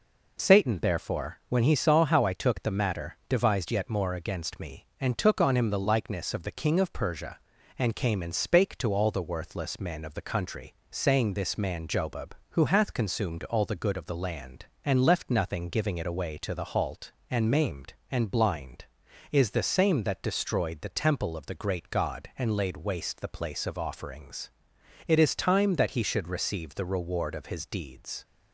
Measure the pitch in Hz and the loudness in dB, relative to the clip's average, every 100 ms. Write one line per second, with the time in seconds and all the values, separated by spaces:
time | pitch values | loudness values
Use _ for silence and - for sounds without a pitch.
0 | _ _ _ - - 202 131 95 101 85 | _ _ _ -10 6 6 8 0 2 0
1 | - 80 69 - _ 123 123 151 - 151 | -2 -4 -4 -10 _ 2 4 4 6 4
2 | 147 151 104 92 127 - 110 98 98 85 | 6 4 4 2 0 0 -2 0 0 -2
3 | - - _ 123 117 101 - 110 92 107 | -8 -12 _ 2 4 2 0 -2 0 0
4 | 95 90 85 92 80 - 78 69 _ _ | 0 -2 -4 -4 -6 -8 -10 -12 _ _
5 | 131 120 214 - 156 127 113 101 98 113 | -2 2 2 4 2 4 2 2 2 0
6 | - 92 - 98 90 - 151 170 185 - | 0 -8 -4 -6 -6 -2 0 2 0 0
7 | 101 78 82 - _ _ - - 123 - | -2 -2 -10 -12 _ _ -20 -2 -2 2
8 | 131 101 85 - - 175 196 - 113 98 | 0 0 -2 -4 4 4 4 -2 -2 2
9 | 107 98 82 82 78 90 80 - 90 78 | 0 0 -4 -4 -4 -6 -6 -6 -6 -6
10 | 78 - - 107 90 - 64 _ _ - | -8 -10 -4 -4 -2 -8 -14 _ _ -2
11 | - 135 113 95 92 - 101 85 82 101 | 2 4 2 0 -4 -2 -2 -2 -2 -2
12 | 80 73 69 - _ - 131 196 208 - | -2 -6 -10 -14 _ 0 4 4 2 0
13 | 104 - 92 82 - 113 101 98 107 92 | -2 -2 -4 -4 -2 0 0 0 -2 -2
14 | 76 85 92 78 65 64 - _ 143 131 | -6 -4 -4 -6 -10 -16 -20 _ 0 4
15 | 135 175 - 113 90 87 87 110 104 85 | 6 4 2 0 0 -2 -2 0 0 -2
16 | 82 87 85 76 - 87 85 107 76 73 | -2 -2 -4 -4 -6 -4 -2 0 -2 -6
17 | - _ _ 123 110 143 127 71 67 - | -16 _ _ 0 2 2 0 -4 -14 -20
18 | _ 127 110 113 107 78 65 60 - _ | _ -2 0 4 2 2 -8 -16 -20 _
19 | _ - - 143 120 113 - - 202 151 | _ -20 0 2 4 2 0 2 4 2
20 | 101 95 107 - - 101 82 80 104 - | 0 -2 -4 -4 -2 0 -2 -4 -6 0
21 | 156 147 92 80 - 87 104 90 - 104 | 0 0 -2 -4 -8 -4 -2 -2 -2 0
22 | 80 65 - - 120 104 98 87 92 90 | 0 -4 -12 -4 0 0 -2 -2 -4 -4
23 | - - - - 82 73 - 85 80 - | -6 -8 -10 -6 -6 -4 -6 -4 -4 -6
24 | 73 67 71 - - _ _ _ - - | -10 -10 -12 -14 -14 _ _ _ -20 -16
25 | - 160 156 - - 190 202 165 110 120 | 0 4 4 4 2 2 2 2 0 0
26 | 107 - 85 90 - 98 78 - 90 95 | 0 -2 -2 -4 -2 -4 -6 -6 -2 -2
27 | 85 90 78 78 - 85 - 101 69 64 | 0 -2 -2 -4 -6 -8 -4 -6 -6 -12
28 | - - - _ _ | -12 -12 -14 _ _